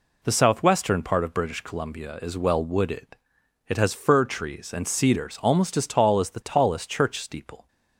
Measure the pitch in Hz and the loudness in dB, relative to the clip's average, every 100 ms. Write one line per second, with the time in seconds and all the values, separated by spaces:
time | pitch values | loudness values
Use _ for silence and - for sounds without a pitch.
0 | _ _ - - 120 110 175 190 - 92 | _ _ -4 4 4 4 2 2 0 -2
1 | - 92 85 90 80 76 - 85 78 80 | 0 -2 0 -4 -4 -8 -10 -8 -8 -10
2 | 76 78 85 90 90 82 80 92 95 80 | -12 -10 -8 -2 2 2 0 -2 -2 -4
3 | - - _ _ _ _ _ 98 104 - | -12 -20 _ _ _ _ _ 0 0 0
4 | - 139 127 - 78 73 - 87 - - | 2 4 2 -6 -8 -10 -10 -8 -4 2
5 | 135 98 71 - 110 165 185 151 - - | 2 2 -2 -2 2 2 0 -2 0 2
6 | 110 101 90 - - 143 120 82 - - | 4 4 0 -6 -2 2 2 0 -8 -2
7 | 139 - - - - - _ _ _ | -2 -2 -10 -14 -14 -20 _ _ _